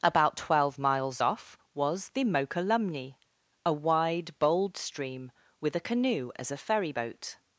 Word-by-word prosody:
About 160 -3 +5
twelve 145 -3 +3
miles 135 -2 +1
off - - 0 0.2
was 150 +6 -2
the 270 - +1
Mokelumne, 175 - 0 0.5
a 170 - +4
wide, 165 +2 +1
bold 175 +5 +2
stream, 130 -3 -6 0.3
with 155 +2 -2
a - - +2
canoe 235 - 0
as 130 +2 -6
a 140 - -4
ferry 205 0 0
boat. 120 -5 -6
155 Hz, 140 wpm, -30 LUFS, 135-175 Hz, 0.5 s, About